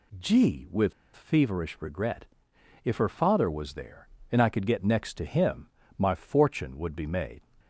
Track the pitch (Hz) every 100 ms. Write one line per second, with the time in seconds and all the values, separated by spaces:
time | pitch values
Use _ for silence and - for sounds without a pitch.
0 | _ - - 233 202 69 69 92 101 _
1 | _ - - 156 131 92 82 - 80 76
2 | 117 - - _ _ _ _ _ 127 -
3 | 110 - 175 208 98 76 73 69 65 -
4 | - - - 123 113 110 98 113 98 113
5 | - - 82 151 165 - - _ _ -
6 | 95 90 - 139 143 - 69 65 85 73
7 | 78 90 65 57 _ _